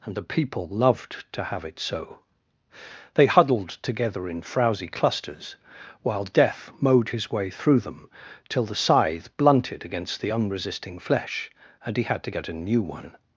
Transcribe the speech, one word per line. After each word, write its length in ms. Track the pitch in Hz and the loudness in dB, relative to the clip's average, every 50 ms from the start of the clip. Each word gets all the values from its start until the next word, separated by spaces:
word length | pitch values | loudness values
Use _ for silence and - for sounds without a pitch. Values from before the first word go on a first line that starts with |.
| - | -10
And 120 | 113 95 | -8 -8
the 80 | 104 92 | -8 -8
people 440 | - - 165 151 131 - 104 90 | -2 -2 -2 -2 -2 -4 -8 -8
loved 580 | 80 98 107 123 131 117 - - _ - - - _ - | -6 -2 2 4 4 4 2 -4 _ -14 -14 -14 _ -8
to 120 | - 95 | -8 -6
have 180 | - 101 92 80 | -6 -6 -8 -8
it 160 | 80 80 - | -10 -12 -10
so. 400 | - - 98 82 78 - - - _ _ _ _ _ _ _ _ _ _ - - - - - - - _ _ | -8 -6 -6 -8 -8 -10 -16 -20 _ _ _ _ _ _ _ _ _ _ -20 -20 -20 -20 -20 -20 -20 _ _
They 140 | - 147 | 6 6
huddled 420 | 127 - 185 165 131 131 107 92 - - _ | 8 8 6 6 6 2 -2 -2 -8 -12 _
together 460 | - - 113 107 120 113 95 98 90 | -6 -6 -2 -2 -2 -2 -2 -6 -6
in 140 | 90 85 85 | -6 -6 -8
frowsy 460 | 82 - - 131 123 117 107 92 - | -10 -4 0 2 2 2 2 -2 -6
clusters, 680 | - - - - 135 - - - - - - - - - _ _ - - - - - - _ | -10 -4 0 0 0 0 -2 -10 -12 -16 -14 -16 -18 -18 _ _ -20 -20 -20 -20 -20 -20 _
while 220 | _ 127 107 101 101 | _ -4 -2 -2 -6
Death 480 | 95 - 160 139 110 - - - - - - | 2 4 4 4 4 2 -8 -16 -20 -6 0
mowed 300 | 139 135 131 123 110 - | 4 6 6 6 4 2
his 200 | - 113 - - | -4 -6 -6 -4
way 180 | 117 107 98 95 | -4 -4 -4 -4
through 320 | - - - 147 143 120 | -8 0 4 4 4 4
them 280 | - 78 71 - - _ _ - - - - - _ _ | 2 -2 -12 -14 -20 _ _ -20 -20 -20 -20 -20 _ _
till 160 | - 135 117 | -2 -2 -2
the 100 | 98 - | -2 -4
scythe 600 | - - - 151 135 104 80 82 82 - - _ | -2 2 4 6 6 4 2 -2 -6 -10 -14 _
blunted 480 | - 143 143 143 127 - - - - - | 4 6 6 6 6 2 -2 -10 -12 -10
against 360 | 87 98 87 90 - - - | -8 -8 -8 -6 -6 -8 -4
the 100 | - 101 | -4 -2
unresisting 680 | 113 117 110 101 98 95 - 98 - - - 95 90 - | 0 0 -2 -2 -2 -4 -6 -6 -8 -2 -4 -4 -4 -4
flesh, 520 | - - 139 131 - - - - - - _ _ - - _ _ - | 0 2 2 2 2 -4 -8 -10 -10 -12 _ _ -20 -20 _ _ -8
and 120 | 117 104 | -2 -2
he 80 | 123 113 | 0 0
had 200 | - 117 - - | 0 -2 -2 -2
to 60 | |
get 200 | - 90 85 78 | -6 -8 -6 -6
a 60 | - 82 | -6 -8
new 280 | 82 85 98 117 117 | -6 -2 0 0 0
one. 340 | 101 78 69 69 65 - - _ _ _ _ | 0 -2 -8 -12 -14 -16 -20 _ _ _ _